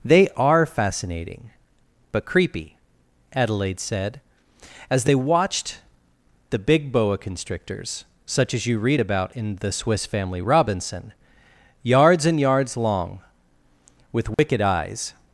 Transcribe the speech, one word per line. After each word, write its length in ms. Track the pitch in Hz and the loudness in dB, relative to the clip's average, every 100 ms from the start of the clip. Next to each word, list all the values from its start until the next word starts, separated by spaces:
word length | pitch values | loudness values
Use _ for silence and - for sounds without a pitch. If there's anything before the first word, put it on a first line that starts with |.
"They 260 | 123 170 196 | 6 6 6
are 300 | - 135 165 | 2 4 4
fascinating, 840 | 160 - 101 - 90 85 85 - 113 _ _ _ _ _ _ | 2 0 -2 -2 -6 -8 -8 -14 -20 _ _ _ _ _ _
but 140 | 107 | -6
creepy," 520 | - 180 175 85 78 _ _ _ _ _ _ | 0 0 0 -4 -12 _ _ _ _ _ _
Adelaide 460 | 135 117 104 98 92 | -2 0 0 -2 -4
said, 400 | - 101 101 - _ _ _ _ - - - | -6 -4 -6 -8 _ _ _ _ -20 -20 -2
as 140 | 131 | 0
they 120 | 147 | 2
watched 640 | 139 135 170 190 - - - _ _ _ _ _ _ _ | 2 2 0 0 -4 -8 -14 _ _ _ _ _ _ _
the 100 | 113 | -4
big 320 | 101 156 139 | 2 2 2
boa 260 | 120 107 98 | 0 0 -2
constrictors, 840 | - 90 - 90 - 101 - - - _ | -6 -10 -8 -10 -8 -12 -10 -12 -16 _
such 280 | - - - | -4 -2 0
as 120 | 120 | -2
you 140 | 113 113 | -2 0
read 220 | 117 147 | 0 0
about 340 | 101 98 92 | 0 -2 -2
in 220 | 123 107 92 | -6 -6 -4
"The 140 | 101 | -4
Swiss 340 | - - 107 | -4 -2 -2
Family 380 | - 104 95 90 | -2 -4 -4 -4
Robinson" 680 | 95 160 113 95 - 90 107 _ _ _ _ _ _ _ | 0 2 2 -4 -8 -12 -16 _ _ _ _ _ _ _
yards 440 | 117 127 156 180 156 | 2 6 6 6 2
and 140 | 160 | 2
yards 360 | 135 135 131 123 | 2 2 0 -2
long, 440 | 113 98 87 95 _ _ _ _ _ _ _ _ _ | 0 0 -4 -10 _ _ _ _ _ _ _ _ _
with 180 | 117 113 | -6 -2
wicked 320 | - 151 113 | 0 2 2
eyes. 540 | 101 87 87 107 - - _ | 2 2 -2 -8 -12 -14 _